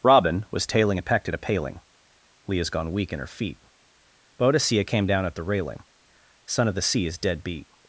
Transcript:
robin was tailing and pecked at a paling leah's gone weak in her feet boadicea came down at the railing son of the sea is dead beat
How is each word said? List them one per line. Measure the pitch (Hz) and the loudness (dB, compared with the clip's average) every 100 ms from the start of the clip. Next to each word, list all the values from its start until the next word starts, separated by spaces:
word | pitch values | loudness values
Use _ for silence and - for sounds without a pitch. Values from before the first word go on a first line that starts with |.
robin | 127 135 85 87 107 | 8 8 6 0 -4
was | 101 | -6
tailing | - 113 107 | 0 2 2
and | 92 | 0
pecked | - 113 - | 0 -2 0
at | |
a | 78 | -6
paling | - 98 69 92 _ _ _ _ _ _ - | -2 -2 -4 -10 _ _ _ _ _ _ -4
leah's | 92 82 | -2 -2
gone | 82 80 | -4 -4
weak | 95 92 | -4 -4
in | 78 | -6
her | 64 | -10
feet | - 101 - _ _ _ _ _ _ _ - | -8 -8 -8 _ _ _ _ _ _ _ 0
boadicea | 123 147 - 107 | 2 2 2 0
came | 95 110 98 | 2 0 2
down | 98 | 0
at | 92 82 | 0 -4
the | |
railing | 85 101 76 - - _ _ _ _ _ | -4 -4 -4 -10 -18 _ _ _ _ _
son | - - 113 | -6 0 0
of | |
the | 95 | 0
sea | - 123 85 | -2 -2 -2
is | - | -2
dead | 98 82 | -4 -2
beat | 90 82 - _ | -6 -10 -14 _